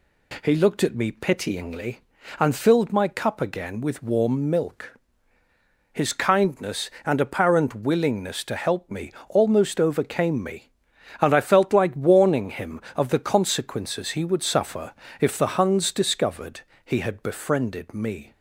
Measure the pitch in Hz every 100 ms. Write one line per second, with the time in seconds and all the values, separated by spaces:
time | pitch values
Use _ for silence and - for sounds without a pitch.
0 | _ _ _ - - 156 196 - 180 120
1 | 110 - - 180 - 92 87 82 110 -
2 | _ _ - - 151 135 214 233 208 208
3 | 202 - 226 - 107 95 87 101 147 143
4 | 113 117 117 135 143 170 120 _ - _
5 | _ _ _ _ _ _ _ _ _ -
6 | 143 - - 190 190 131 101 - - -
7 | - 143 135 - 180 170 143 110 117 170
8 | 160 104 92 - - 113 - 180 _ 98
9 | - - - 196 214 214 196 - 160 151
10 | - - 170 139 82 - _ _ _ _
11 | - - 156 147 - 196 190 202 185 139
12 | 143 185 190 139 95 - 85 80 - -
13 | 131 160 - 202 180 - 123 113 92 -
14 | 98 151 170 180 - 143 - - 80 -
15 | - - 139 - 139 - 190 196 175 -
16 | - - 123 85 78 - _ _ - 120
17 | 101 101 107 - - 147 117 90 85 107
18 | 110 98 - _